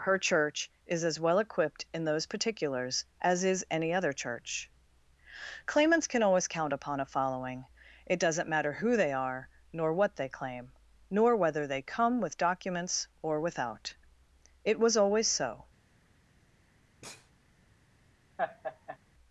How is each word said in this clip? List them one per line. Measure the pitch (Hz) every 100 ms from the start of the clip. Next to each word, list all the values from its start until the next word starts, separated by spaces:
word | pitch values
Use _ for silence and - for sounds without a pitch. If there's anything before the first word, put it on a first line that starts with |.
Her | - 190
Church | - 170 151 - - _ -
is | 170
as | 165 156
well | 165 180
equipped | 214 - 156 - -
in | 165
those | 160 156
particulars | - 208 226 214 151 127 127 - - _
as | 180 180
is | 190 185 -
any | 160 160
other | 175 165
Church. | 135 127 117 - - - _ _ _ _ _ - - - - -
Claimants | 294 311 330 -
can | 247
always | 208 185 -
count | 165 151
upon | 139 147 139
a |
following, | 135 143 135 131 127 127 - - - - -
it | 180
doesn't | 170 160 -
matter | 156 147
who | 147 214
they | 240 156
are, | 135 131 127 131 - _
nor | 165 160
what | 170 202
they | - 135
claim, | - 131 123 123 - - - -
nor | 196 233
whether | 226 165 151 143
they | 135
come | - - 233 247
with | 170 -
documents | 175 185 190 175 175 - - _
or | 160 151
without. | 165 156 123 107 - - - _ _ _ _ _
It | 190 214
was | 226 220
always | 202 214 226
so. | - 131 - - _ _ _ _ _ _ _ _ _ _ _ _ _ - - _ _ _ _ _ _ _ _ _ _ _ - 170 - - - - 143 _ _ _